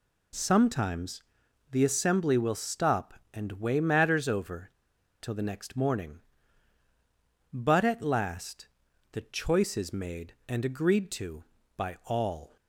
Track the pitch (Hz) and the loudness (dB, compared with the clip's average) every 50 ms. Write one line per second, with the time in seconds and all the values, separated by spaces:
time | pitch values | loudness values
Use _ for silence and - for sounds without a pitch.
0 | _ _ _ _ _ _ - - - - 185 208 240 226 - 143 107 92 87 85 | _ _ _ _ _ _ -10 -8 0 4 6 6 6 6 4 0 0 0 0 -4
1 | 90 90 - - _ _ _ _ _ _ _ _ _ _ 131 131 135 135 - - | -4 -8 -10 -14 _ _ _ _ _ _ _ _ _ _ 2 4 4 4 2 0
2 | - 180 180 190 170 151 131 123 117 117 107 - - - - - 170 156 123 92 | 0 2 2 2 4 4 4 4 4 2 -2 -2 -6 -8 -4 0 2 2 2 2
3 | - _ - - _ _ - 110 107 98 98 95 110 117 127 147 156 160 151 156 | -2 _ -20 -20 _ _ -10 -8 -8 -8 -6 -4 -2 0 0 2 2 2 4 4
4 | 160 160 165 156 135 139 110 98 90 - 90 85 92 - _ _ _ _ _ _ | 4 4 2 0 2 0 -2 -2 -2 -6 -10 -12 -12 -18 _ _ _ _ _ _
5 | _ _ _ _ - - 110 104 107 104 98 - - - - 127 131 139 131 104 | _ _ _ _ -10 -8 -4 -4 -4 -4 -4 -8 -14 -10 -4 -2 0 0 0 -2
6 | 87 76 76 85 _ _ _ _ _ _ _ _ _ _ _ _ _ _ _ _ | -4 -10 -14 -18 _ _ _ _ _ _ _ _ _ _ _ _ _ _ _ _
7 | _ _ _ _ _ _ _ _ _ _ - 127 117 147 151 175 202 233 226 226 | _ _ _ _ _ _ _ _ _ _ -10 -2 2 4 4 6 4 2 0 0
8 | - 151 135 117 104 90 87 90 - - - - - _ _ _ _ _ _ _ | -2 0 0 0 0 -2 -6 -10 -12 -14 -16 -18 -20 _ _ _ _ _ _ _
9 | _ _ - 110 - _ - - - - 165 185 202 - - 110 95 87 - 98 | _ _ -10 -10 -10 _ -10 -6 0 2 2 2 2 2 -2 -6 -6 -4 -6 -6
10 | 92 87 85 85 85 - - _ _ - 123 120 117 131 131 135 156 175 196 208 | -6 -6 -8 -8 -10 -14 -16 _ _ -6 -4 -2 -2 -4 -4 0 2 4 4 4
11 | 190 175 - - 98 87 80 78 - _ _ _ _ _ _ - 98 92 87 - | 2 -4 -8 -8 -8 -8 -10 -12 -16 _ _ _ _ _ _ -6 -6 -6 -6 -10
12 | _ - 117 117 113 101 85 76 76 - _ _ _ | _ -2 0 0 0 0 -2 -6 -12 -18 _ _ _